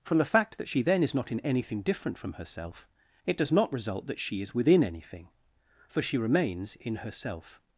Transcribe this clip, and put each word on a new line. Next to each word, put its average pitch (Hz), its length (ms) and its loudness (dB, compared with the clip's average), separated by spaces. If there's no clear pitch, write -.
From 165 140 2
the 156 80 4
fact - 320 2
that - 120 -8
she 131 120 2
then 175 220 4
is 139 100 0
not 131 180 -2
in 113 100 -2
anything 123 400 0
different 143 360 -2
from 95 160 -8
herself, - 540 -10
it 180 120 0
does 151 140 2
not 196 220 4
result 101 340 -4
that - 120 -6
she 101 220 -4
is 98 140 -8
within 143 280 6
anything, 82 460 -8
for - 140 -2
she - 160 -2
remains 113 600 0
in 110 200 -4
herself. - 640 -10